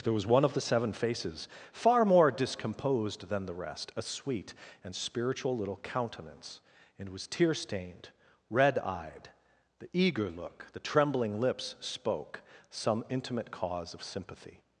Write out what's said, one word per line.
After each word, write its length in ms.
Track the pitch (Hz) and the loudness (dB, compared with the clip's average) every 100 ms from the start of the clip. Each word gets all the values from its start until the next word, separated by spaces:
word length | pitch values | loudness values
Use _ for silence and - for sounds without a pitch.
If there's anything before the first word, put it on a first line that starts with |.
There 100 | 117 | 2
was 120 | 110 | 0
one 180 | 98 123 | 4 6
of 100 | 143 | 6
the 80 | 139 | 0
seven 320 | - 120 117 | 0 2 2
faces 540 | 95 117 117 95 80 - - - | -2 -2 -2 -6 -8 -14 -16 -20
far 340 | - 233 240 | 0 4 6
more 260 | 208 180 151 | 8 8 8
discomposed 960 | 131 127 - 117 107 135 127 107 - 90 | 4 -2 -2 -6 -2 0 0 0 -4 -4
than 160 | 101 | -4
the 80 | 92 | -4
rest, 380 | 87 82 - - | -6 -8 -8 -8
a 60 | - | -8
sweet 520 | - - 139 117 - - - - | -8 -6 -4 -4 -6 -18 -20 -16
and 120 | 95 | -12
spiritual 600 | 92 - 120 123 131 131 123 | -8 -6 -2 -2 -2 -2 -2
little 200 | 98 95 | -4 -6
countenance; 840 | - 131 117 - 80 69 - - _ _ _ - | -4 -4 -4 -6 -14 -16 -18 -18 _ _ _ -14
and 120 | 98 | -10
was 180 | 95 - | -10 -10
tear 260 | - 170 | 2 2
stained, 560 | 156 - 98 90 87 - _ _ _ _ | 2 -4 -8 -8 -16 -20 _ _ _ _
red 300 | 113 143 123 | 4 6 4
eyed; 500 | 95 92 78 - - _ _ _ _ _ | -2 -4 -8 -14 -20 _ _ _ _ _
the 100 | - | -4
eager 360 | 175 185 131 101 | 2 2 2 -2
look, 380 | 82 80 - - | -4 -10 -12 -16
the 60 | - | -12
trembling 600 | - 151 147 131 110 104 | 2 4 4 2 0 2
lips 360 | 127 - - - | 2 0 -6 -10
spoke 640 | - - 113 85 73 - - - _ | -10 -4 -2 -2 -4 -14 -18 -20 _
some 340 | - 120 110 - | -4 0 0 -2
intimate 420 | 127 - 120 - | -6 -4 -6 -6
cause 420 | - 90 87 87 | -6 -4 -4 -6
of 100 | 82 | -12
sympathy. 580 | - 98 90 - 90 90 _ _ | -10 -10 -10 -16 -18 -20 _ _